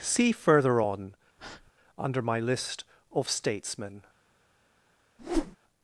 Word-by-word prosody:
See 240 -2 +4
further 145 - +5
on, 100 -3 -2 0.9
under 130 -1 -2
my 115 0 0
list 120 +1 -2 0.3
of - - -1
STATESMEN. 100 0 -3
115 Hz, 80 wpm, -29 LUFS, 100-135 Hz, 0.9 s, further